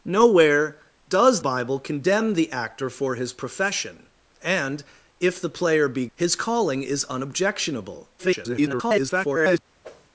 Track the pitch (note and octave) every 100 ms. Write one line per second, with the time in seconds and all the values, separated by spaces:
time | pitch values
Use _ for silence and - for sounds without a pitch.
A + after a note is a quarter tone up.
0 | - F#3+ A#3+ F#3 D#3 D3 D3+ - _ _
1 | _ F#3 B3+ G#3 C#3+ B2+ A#2+ C3+ - D3
2 | F3 G#3 A3 F3 D#3 B2+ A2 - C3+ -
3 | C3+ A#2+ B2 - B2+ - G3 F#3 G2+ F2
4 | _ _ _ _ E3 F#3 C#3 C#3+ - -
5 | _ _ F3+ F3+ E3+ - F3 D#3 C#3+ B2
6 | A#2+ - E3+ - - A#3 F3+ C3+ C3 C#3
7 | - C3 C#3 C3 F#3+ G#3 - B2+ G2+ D#2
8 | - _ F#3 F3+ G#2+ B2+ D3 C3 A#3 G#3+
9 | C3+ F#3 F#3 C#3 D#3+ F3 _ _ - -
10 | _